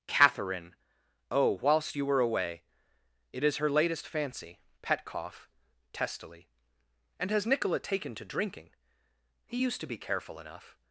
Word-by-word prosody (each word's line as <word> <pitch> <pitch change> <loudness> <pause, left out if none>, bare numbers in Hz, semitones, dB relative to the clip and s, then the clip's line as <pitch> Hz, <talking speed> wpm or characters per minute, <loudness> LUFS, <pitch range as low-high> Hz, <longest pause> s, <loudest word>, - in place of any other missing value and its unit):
CATHERINE. 95 - +5 0.5
Oh, 140 - +3
whilst 150 +1 +3
you 140 -1 -1
were 140 -2 +3
away. 85 -8 0 0.7
It 130 - -6
is 150 -1 +4
her 150 +1 +2
latest 155 +3 +2
fancy. 135 - -5 0.2
PETKOFF. - - -4 0.4
(testily). 85 +1 -6 0.7
And 180 +4 -2
has 210 -1 +2
Nicola 270 +4 +2
taken 195 0 -3
to - - -9
drinking? - - -4 0.7
He 245 +1 -2
used 255 -2 0
to 160 - -6
be 120 -4 -5
careful - - -5
enough. - - -15
145 Hz, 140 wpm, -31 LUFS, 115-165 Hz, 0.7 s, CATHERINE